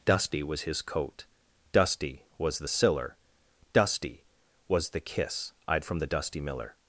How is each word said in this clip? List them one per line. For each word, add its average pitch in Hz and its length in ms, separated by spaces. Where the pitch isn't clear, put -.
Dusty 95 380
was 76 220
his 80 180
coat, - 440
Dusty 78 520
was 80 180
the 73 120
siller, 71 480
Dusty - 500
was 87 240
the 85 100
kiss - 520
I'd 78 160
from 85 140
the 78 80
dusty 73 340
miller. 67 340